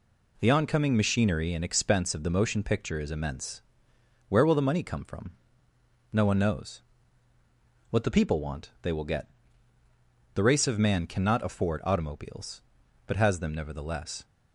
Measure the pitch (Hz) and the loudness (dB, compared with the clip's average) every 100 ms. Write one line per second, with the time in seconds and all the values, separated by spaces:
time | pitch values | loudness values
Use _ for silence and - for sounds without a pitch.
0 | _ _ _ _ 107 147 151 156 147 117 | _ _ _ _ 2 4 2 0 2 2
1 | 104 - 110 80 82 85 87 - - 98 | 2 2 2 2 0 -2 -2 -2 2 0
2 | 90 82 80 90 113 104 - 104 - 78 | 0 -4 0 2 2 -2 -2 -2 -2 -6
3 | 73 78 76 65 - - _ _ _ _ | -4 -4 -4 -6 -12 -14 _ _ _ _
4 | _ _ _ 101 156 151 135 165 - - | _ _ _ 2 4 2 2 -2 -4 -8
5 | - - - - _ _ _ _ _ _ | -8 -12 -14 -16 _ _ _ _ _ _
6 | _ 107 104 98 101 80 - - _ _ | _ 2 4 4 2 0 -8 -18 _ _
7 | _ _ _ _ _ _ _ _ _ 113 | _ _ _ _ _ _ _ _ _ 0
8 | 117 202 220 82 71 71 - _ 90 80 | 2 2 2 0 -2 -8 -12 _ -4 -4
9 | 76 76 - _ _ _ _ _ _ _ | -2 -4 -6 _ _ _ _ _ _ _
10 | _ _ _ - 107 147 - 104 107 95 | _ _ _ 2 4 4 2 2 2 2
11 | 82 - 95 113 90 - 90 78 - 95 | -2 0 0 0 -2 -4 -4 -2 -2 -2
12 | 76 73 - - - - _ _ _ _ | -2 -8 -12 -14 -14 -16 _ _ _ _
13 | - 87 107 90 82 78 76 71 73 80 | -6 2 2 2 -4 -6 -8 -8 -6 -8
14 | 76 - - _ _ | -8 -14 -16 _ _